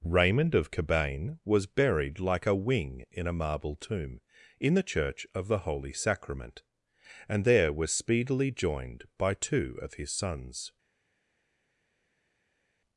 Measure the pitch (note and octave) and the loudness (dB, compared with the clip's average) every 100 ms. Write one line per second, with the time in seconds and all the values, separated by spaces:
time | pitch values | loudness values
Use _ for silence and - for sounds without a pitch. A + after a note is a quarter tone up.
0 | E2+ F2+ F2+ A#2 E3 A#2+ D#2 - D#2+ E2 | 4 6 6 6 4 2 2 -4 2 2
1 | D2 C#2 F#2+ D#3+ G2+ G#2 F#2 - C#3 D#2+ | 2 -2 -6 -8 2 2 2 2 2 2
2 | C#2 E2+ F#2 F2+ G#2+ G2 G#2 B2+ C#2+ B1+ | 0 -2 -2 0 2 0 0 -2 -2 -8
3 | - F2 F2 E2+ D#2 D2 D2+ D2+ - G2+ | -12 -6 -4 -2 -2 -2 -4 -8 -6 -6
4 | C#2 B1 _ - - _ C3+ F#3 F#3 E2+ | -6 -10 _ -20 -20 _ 2 2 2 -2
5 | C#2+ - - F#2+ F#2+ G#2 E2 D2 C2+ - | -2 -4 -8 -8 -2 -2 0 -4 -6 -4
6 | G#2+ F#2+ - C2+ A#1 - _ _ _ _ | -2 -2 -6 -10 -10 -18 _ _ _ _
7 | - - - G#2+ G#2+ A#2+ D#2+ D2 D#2+ - | -20 -20 -4 0 6 6 6 2 -2 -2
8 | - A#2 B2+ C3 C3+ - F2 C#2+ B1+ B1+ | 2 0 2 0 0 0 -2 -2 -6 -12
9 | - _ F#2+ G2+ - C#3+ C2+ A#1+ C#2+ - | -20 _ -2 0 -2 -2 -2 -6 -10 -10
10 | C#2+ - G2 D2 B1+ - - _ _ _ | -8 -4 -4 -6 -10 -12 -14 _ _ _
11 | _ _ _ _ _ _ _ _ _ _ | _ _ _ _ _ _ _ _ _ _
12 | _ _ _ _ _ _ _ _ _ | _ _ _ _ _ _ _ _ _